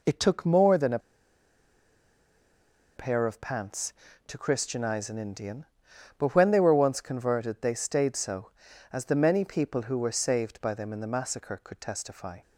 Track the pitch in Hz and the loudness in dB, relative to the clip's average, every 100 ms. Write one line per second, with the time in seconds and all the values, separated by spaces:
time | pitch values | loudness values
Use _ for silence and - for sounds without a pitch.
0 | - - - 185 175 175 196 185 135 117 | -2 2 0 2 2 4 6 4 2 -2
1 | _ _ _ _ _ _ _ _ _ _ | _ _ _ _ _ _ _ _ _ _
2 | _ _ _ _ _ _ _ _ _ - | _ _ _ _ _ _ _ _ _ -12
3 | - 120 117 - - 123 98 - - _ | -2 0 0 -4 -6 -6 -6 -8 -10 _
4 | - - - - - 135 - 127 117 107 | -20 -20 -18 -8 -2 -2 -2 -4 -2 -4
5 | 104 110 104 98 101 117 - _ _ - | -6 -8 -8 -8 -10 -10 -16 _ _ -20
6 | - _ 139 180 190 208 175 151 139 131 | -20 _ 2 4 6 6 6 6 4 2
7 | - 127 123 120 113 107 123 117 - 147 | -6 -2 0 0 -2 -2 -2 -2 -2 0
8 | 139 - - 95 - _ - - - 131 | 0 -2 -6 -8 -10 _ -20 -20 -10 -10
9 | - 143 156 190 190 - 147 127 117 131 | -2 2 4 2 0 -2 -2 -2 -2 -2
10 | 120 - - 123 110 - 113 104 107 107 | -2 -2 0 0 0 -6 -6 -4 -8 -8
11 | 110 123 127 - - 98 - - - 104 | -4 -4 -4 -10 -8 -12 -10 -12 -10 -8
12 | - - 92 87 _ | -10 -12 -14 -14 _